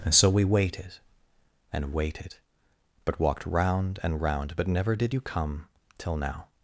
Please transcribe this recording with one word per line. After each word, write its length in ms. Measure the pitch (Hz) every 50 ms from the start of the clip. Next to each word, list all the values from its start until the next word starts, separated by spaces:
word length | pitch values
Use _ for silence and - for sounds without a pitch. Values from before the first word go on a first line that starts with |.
| -
And 100 | 80 76
so 160 | - - 95
we 140 | 95 104 101
waited 560 | 95 104 101 98 90 - - - 95 - - _ _ _ _ _ _ _ _ _ _ _ _ _ _ -
and 200 | 76 71 71 73
waited, 420 | 80 78 78 - - - 92 - _ _ _ _ _ _ _ _ _ _ _ _ _ _
but 140 | 82 - -
walked 260 | 80 76 71 - -
round 540 | 78 80 85 90 92 92 92 95 92 95 - -
and 180 | 85 80 76
round; 340 | 78 78 76 71 71 71 82
but 120 | - -
never 280 | 92 90 90 95 110 113
did 180 | 104 120 117 131
you 80 | 131
come 460 | - - - 87 78 76 73 76 - _ _ _ _ _ _
till 180 | - - 90 82
now!" 340 | 76 71 69 71 78 - _ _ _